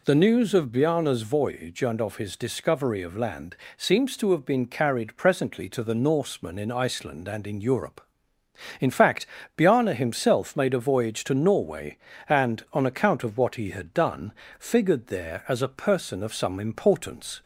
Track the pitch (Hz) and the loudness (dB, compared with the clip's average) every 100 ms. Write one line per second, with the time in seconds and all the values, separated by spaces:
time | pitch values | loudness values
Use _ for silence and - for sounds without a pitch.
0 | - 143 202 240 214 185 139 117 156 170 | 4 6 6 6 4 2 2 2 2 2
1 | 156 123 107 147 117 76 82 85 123 110 | 2 0 0 0 0 -4 -12 -4 -2 0
2 | 107 - 101 - 117 - - 151 135 101 | -4 -4 -10 -6 -8 -4 -2 0 0 -2
3 | 87 98 117 73 80 - - - - 196 | -6 -6 -6 -6 -14 -16 -20 -10 2 2
4 | 262 - 208 170 135 135 120 - 151 127 | 2 -2 0 0 2 0 0 0 0 0
5 | 110 - 185 180 147 - 98 - 110 113 | -4 2 2 4 -4 -6 -8 -6 -2 0
6 | 139 156 - - 85 90 104 120 127 - | 2 2 -2 -10 -10 -6 -4 -2 -2 -4
7 | - 73 92 107 101 104 110 123 76 - | -10 -10 -8 -8 -8 -4 0 0 -2 -14
8 | _ _ _ _ _ _ - - 135 - | _ _ _ _ _ _ -18 -2 -2 6
9 | 196 110 - - - - 165 240 220 123 | 4 4 -10 -18 -14 2 6 6 2 0
10 | 123 - 240 139 - 151 135 127 120 135 | -2 0 4 4 2 -2 0 0 2 0
11 | 113 110 - 135 175 185 82 76 73 - | 0 -4 -2 2 4 2 -2 -8 -10 -14
12 | - - - 147 127 110 - 151 131 - | -20 -20 0 2 2 -2 -4 0 0 2
13 | 208 147 117 107 120 - 101 92 85 - | 0 2 -2 0 -2 -2 -8 -8 -6 -2
14 | 156 69 95 - - - - 240 190 143 | -2 -2 -12 -14 -20 -18 0 0 2 0
15 | - 92 82 87 - 127 131 - - 185 | -2 -8 -6 -10 -4 -2 -2 -2 0 0
16 | - 95 107 - 92 95 107 107 208 185 | -2 -8 -8 -4 -4 -4 -6 0 2 2
17 | - - - - | -2 -12 -14 -14